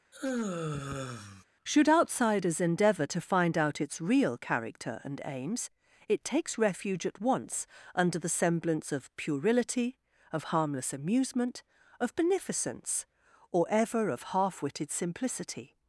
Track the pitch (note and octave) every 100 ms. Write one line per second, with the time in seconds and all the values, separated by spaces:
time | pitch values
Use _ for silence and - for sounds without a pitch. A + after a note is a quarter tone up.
0 | _ - C4+ B3 G#3 E3+ D#3+ C#3+ C#3 C#3
1 | B2+ A#2 G2+ G2 _ _ - D4 D4+ D#4+
2 | D4+ - A3+ G#3 F3+ D#3+ F3 E3 G#3 G3
3 | C#3+ F3+ - F#3 E3+ E3 D3+ - D3+ -
4 | E3 C4+ G3 A#2+ - C3+ A2+ - - A2+
5 | C#3 C#3 - C3+ C3+ A#3+ - _ _ _
6 | - G#3+ - C#4 - - G#3+ - G3+ F#3
7 | - - A3+ G3 - - - - - -
8 | F3+ F3 E3+ - F3 E3+ E3+ D#3 - C#3+
9 | - - - C#3 F#3 A#3+ A#3 B3+ A#3+ -
10 | _ _ _ D#3+ - E3 D#3 C#3 - C#3
11 | D3+ B3 C4 B3 B3 - _ _ _ _
12 | A#3+ - E4+ F#4+ - - C#3 - - -
13 | - _ _ _ _ F3 E3+ G#3+ A3+ A#3
14 | G#3 B2 - F#3 G3 - C#3 - D3+ -
15 | F3 E3+ C4 - F3 - A#2+ _